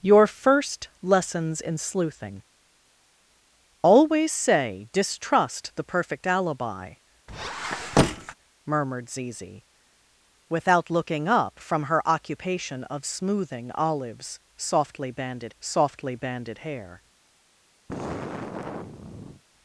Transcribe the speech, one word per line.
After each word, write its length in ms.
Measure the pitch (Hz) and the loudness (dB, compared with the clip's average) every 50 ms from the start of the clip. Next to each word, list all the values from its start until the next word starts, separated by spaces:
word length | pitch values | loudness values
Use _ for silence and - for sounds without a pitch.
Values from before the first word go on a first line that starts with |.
| - | 8
"Your 220 | 190 208 208 214 | 10 10 10 10
First 640 | 202 - - - 262 277 285 277 - - - - - _ _ | 8 4 2 4 6 6 6 4 -2 -8 -10 -12 -18 _ _
Lessons 600 | - 180 196 190 180 - - 170 165 160 160 - | 2 4 4 4 4 0 -4 -4 -2 -2 -4 -4
in 160 | - - 165 | -4 -4 -4
Sleuthing 640 | 151 - - - 190 175 156 - - - 101 98 98 - _ _ _ _ _ _ _ _ _ _ _ _ _ _ _ _ _ _ _ _ _ _ _ _ _ _ _ - | -4 -6 -4 -2 -2 -2 -2 -4 -8 -14 -14 -14 -16 -18 _ _ _ _ _ _ _ _ _ _ _ _ _ _ _ _ _ _ _ _ _ _ _ _ _ _ _ 8
always 480 | 170 202 262 320 302 320 302 320 311 | 10 10 10 10 8 4 2 2 0
say, 580 | - - - - 202 156 135 113 95 92 104 113 | -2 -2 2 4 4 4 4 0 -4 -8 -12 -2
'distrust 840 | - 190 196 - - - - - 294 247 165 127 - - - - _ | -2 -2 0 0 -4 -8 -2 2 4 4 4 2 -4 -12 -14 -10 _
the 80 | - 156 | -8 -8
perfect 420 | - - 180 165 - 160 139 - | -2 -2 -2 -2 -2 -6 -4 -2
alibi,'" 720 | 185 180 190 185 170 147 127 127 113 98 95 92 90 - _ _ _ _ _ _ - - - - - - - - - - - - - - - - - - - - - - _ _ _ _ _ _ | 0 0 0 0 -2 -4 -4 -6 -6 -6 -8 -10 -14 -16 _ _ _ _ _ _ -18 -14 -12 -12 -10 -10 -10 -8 -8 -8 -8 -10 2 2 2 2 2 -2 -10 -16 -18 -20 _ _ _ _ _ _
murmured 440 | 143 151 151 143 135 127 123 120 - | -2 -2 0 0 -2 -6 -8 -10 -10
Zizi, 560 | - 131 127 123 110 - 95 92 98 - _ _ _ _ _ _ _ _ _ _ _ _ _ _ _ _ _ _ | -10 -10 -10 -10 -10 -12 -14 -16 -18 -20 _ _ _ _ _ _ _ _ _ _ _ _ _ _ _ _ _ _
without 420 | 165 160 - 185 180 175 - - | -4 0 4 4 4 4 4 2
looking 380 | 165 170 160 - 165 147 151 180 | -2 -2 0 0 -4 -2 0 2
up 320 | - - 127 95 _ - | 2 2 2 0 _ -14
from 240 | - - 170 156 147 | -6 -2 -2 -2 0
her 180 | 135 165 156 - - | 0 0 0 4 2
occupation 760 | 160 160 - - 151 - - 185 185 175 - - 139 127 127 | 0 0 0 -8 -10 -8 -6 -6 -6 -6 -6 -8 -10 -10 -8
of 220 | - 139 147 139 | -8 -10 -8 -8
smoothing 640 | - - - 185 190 208 202 185 - 135 120 117 123 | -8 -8 -4 -2 -2 -2 -2 -2 -6 -8 -10 -10 -8
Olive's 680 | - - 156 160 156 143 131 117 107 - - - - - _ _ _ | -2 -2 0 0 0 -2 -6 -8 -12 -14 -14 -16 -16 -16 _ _ _
softly 560 | - - - 180 160 143 - - - 139 131 | -12 -6 0 0 0 0 0 -6 -10 -10 -8
banded 420 | 117 - 131 127 127 123 117 110 - _ | -6 -8 -8 -8 -8 -10 -12 -14 -14 _
softly 580 | - - - 180 151 143 - - - 135 127 | -12 -4 2 2 2 2 0 -8 -8 -8 -8
banded 420 | 123 - 127 123 123 120 113 110 - | -6 -8 -8 -6 -8 -8 -10 -12 -12
hair. 460 | - 160 147 123 101 90 87 - _ _ _ _ _ _ _ _ _ _ _ _ _ _ _ _ _ - - - - - - - - - - - - - - - - - - - - - - - - - - - - - - - _ _ _ _ | -10 -10 -10 -10 -12 -14 -18 -20 _ _ _ _ _ _ _ _ _ _ _ _ _ _ _ _ _ -14 -12 -10 -8 -8 -8 -8 -10 -10 -10 -10 -10 -10 -10 -10 -10 -10 -10 -12 -12 -14 -16 -18 -18 -18 -16 -16 -18 -18 -20 -20 _ _ _ _